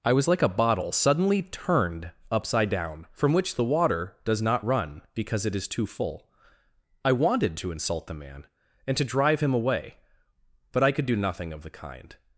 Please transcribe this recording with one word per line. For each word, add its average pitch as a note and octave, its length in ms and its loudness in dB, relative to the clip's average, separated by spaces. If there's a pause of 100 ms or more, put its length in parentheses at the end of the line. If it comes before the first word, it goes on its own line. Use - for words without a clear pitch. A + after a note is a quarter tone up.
I F#3 100 4
was C#3 140 4
like F3 140 2
a B2 80 4
bottle G#2 420 2
suddenly F#3 520 2
turned E2+ 680 -2 (200)
upside A2 380 0
down, E2 440 -4
from D3 200 2
which F3+ 220 0
the B2 80 0
water A#2+ 600 0
does A2 160 0
not A2+ 260 0
run G2 380 -2 (120)
because G#2+ 320 -4
it G2+ 100 0
is F#2+ 120 -4
too A2 180 -2
full. - 420 -6 (760)
I C3 80 6
wanted D3 440 2
to F2 140 -6
insult D#2+ 360 -4
the F2 60 -8
man, C#2+ 340 -14 (380)
and C3+ 120 -2
to D3 60 0
drive C#3 380 2
him C#3 140 2
away, A#2 440 -2 (720)
but B2+ 100 2
I C#3 100 4
could C#3+ 140 -2
do A#2+ 100 2
nothing F2+ 380 -4
of D2+ 80 -12
the D#2+ 80 -14
kind. - 460 -16 (220)